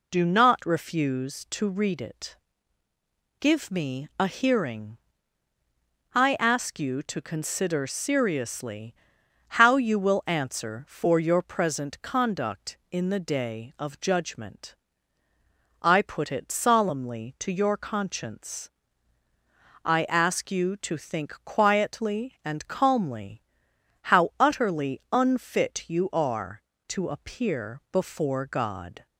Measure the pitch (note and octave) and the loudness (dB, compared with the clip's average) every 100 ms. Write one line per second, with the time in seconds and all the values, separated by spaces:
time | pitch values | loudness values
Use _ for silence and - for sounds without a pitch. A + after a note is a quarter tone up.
0 | _ F3+ F3 G3 B3 - E3 E3 - E3 | _ 0 2 6 6 6 0 -2 -2 -2
1 | C#3+ C3 C3 - - - G#3 F#3+ G#3 F3 | 0 -2 -4 -10 -12 -4 -2 0 -2 -2
2 | A2+ - - - _ _ _ _ _ _ | -8 -10 -16 -16 _ _ _ _ _ _
3 | _ _ _ _ C#4+ D#4 - F#3 C#3+ C3 | _ _ _ _ 2 2 0 -4 -4 -6
4 | D3+ - F#3+ - C4 B3 C#3+ A2 G#2+ A2+ | -8 -2 -2 0 2 2 0 -6 -12 -16
5 | _ _ _ _ _ _ _ _ _ _ | _ _ _ _ _ _ _ _ _ _
6 | _ B3 C4+ - A3+ A#3+ - - C#3 C3 | _ 2 2 4 2 2 -2 -4 -4 -4
7 | - E3 - D#3+ D3+ - F#3 D#3+ C3+ - | -6 -8 -6 -6 -4 -2 -2 0 -2 -6
8 | - C#4+ A#3 C#3+ A#2 - A#2+ G#2 A2+ _ | 0 2 2 0 -4 -8 -8 -10 -12 _
9 | _ _ _ _ _ - A#3 C4+ A3+ G#3+ | _ _ _ _ _ 6 6 6 2 2
10 | F#3+ G3 - E3 C3 - A2+ A2 C#3+ - | 2 0 0 -2 -2 -6 -8 -10 -14 -2
11 | E3+ E3 E3 F3 - - E3+ D3 C#3+ - | 4 4 4 2 0 -2 0 0 -8 -10
12 | - B3+ A#3+ E3+ A2+ F#2+ - - _ F3+ | -4 0 0 0 -4 -6 -12 -16 _ -4
13 | F3+ G3 D#3+ C#3+ A#2+ A2 A#2 - D3 C#3+ | -2 -2 -2 -2 -2 -6 -12 -10 -10 -4
14 | - F3+ D#3 - G#2+ - - _ _ _ | 0 0 0 -12 -14 -14 -20 _ _ _
15 | _ _ _ _ _ _ _ _ E3 F#3 | _ _ _ _ _ _ _ _ 4 4
16 | - - D3+ C#3 - - B3 A3+ G3+ C#3 | 4 -6 -4 -6 -6 0 4 6 4 -2
17 | B2 A#2 A2+ - - F3+ G#3 G#3 - G#3 | -6 -8 -10 -8 -6 -2 0 -2 -4 -4
18 | F#3+ - A2+ G2+ - - - _ _ _ | -4 -6 -10 -12 -14 -14 -14 _ _ _
19 | _ _ _ _ _ _ _ - - D#3+ | _ _ _ _ _ _ _ -8 0 0
20 | D#3 E3+ F3 - - F#3+ F3+ G3+ - E3 | 2 2 2 0 -4 -2 -2 -2 -6 -6
21 | - E3+ D3 - - - G#3 G#3 G#3 - | -6 -8 -8 -12 -6 4 4 4 0 -4
22 | A3 G#3 B3+ _ D3+ D3+ - - C4+ C4 | -4 -4 -6 _ -6 -6 -8 2 4 4
23 | E3 A2+ G2+ G#2+ _ _ _ _ _ _ | 0 -4 -10 -16 _ _ _ _ _ _
24 | - F#3+ E3+ _ C#4 - A3 D#3 C#3 B2+ | 4 4 4 _ 2 4 -2 0 -2 -4
25 | _ A#3+ B3+ B3+ - G#3 - - - E3+ | _ 2 4 0 0 0 0 -2 -4 -2
26 | F#3+ E3 C#3 A2 F2+ G2 _ _ - - | 0 0 0 -2 -6 -12 _ _ -8 -4
27 | E3+ D3 - - A#3 C#3 G#2+ B2 _ F#3+ | -4 -6 -12 -4 -2 -2 -6 -12 _ -2
28 | - - D3 C3 C3+ C#3+ A2 F#2+ F2 - | -2 -4 -2 -2 -4 -2 -2 -4 -12 -16
29 | _ | _